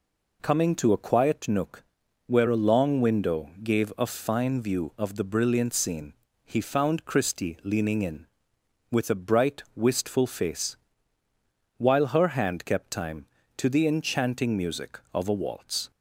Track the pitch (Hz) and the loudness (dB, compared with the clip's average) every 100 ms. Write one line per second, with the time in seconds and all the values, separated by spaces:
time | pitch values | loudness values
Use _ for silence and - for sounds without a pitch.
0 | _ _ _ _ - 151 165 165 117 98 | _ _ _ _ 0 2 2 2 2 2
1 | - 117 139 - - 101 92 - _ _ | 2 2 2 0 -2 -2 -2 -10 _ _
2 | _ _ - 120 117 113 107 117 143 139 | _ _ 0 2 4 2 4 4 4 2
3 | 117 110 92 82 76 87 110 107 107 - | 2 2 0 -2 -6 -10 0 0 0 -2
4 | 120 - - 113 127 131 107 92 78 - | -4 -4 -2 0 0 -2 -2 -2 -4 -4
5 | 104 101 98 110 120 120 120 - - 80 | -6 -4 -2 0 2 2 0 -2 -4 -6
6 | 76 _ _ _ _ 113 - 139 143 160 | -10 _ _ _ _ -4 -2 0 0 -2
7 | - 143 - - 90 85 98 107 107 107 | 0 0 0 -4 -8 -6 -2 0 0 0
8 | 95 73 - _ _ _ _ _ _ 117 | -2 -6 -16 _ _ _ _ _ _ -2
9 | - 101 92 110 139 - - - 117 123 | 0 -4 2 2 2 -2 -18 0 2 2
10 | - - 127 - 87 76 - - _ _ | -2 -2 -2 -2 -4 -4 -8 -10 _ _
11 | _ _ _ _ _ _ _ _ 120 139 | _ _ _ _ _ _ _ _ 4 4
12 | 139 156 175 131 98 87 - 98 _ - | 4 2 2 0 -2 -4 -2 -4 _ -6
13 | 82 78 - _ _ - 135 143 160 156 | -6 -8 -14 _ _ -4 0 2 2 0
14 | 147 - 123 123 120 104 87 76 64 - | -2 -2 -2 -2 -2 0 -2 -4 -10 -16
15 | _ 87 95 104 69 55 _ - - _ | _ -4 -2 -2 -4 -8 _ -8 -8 _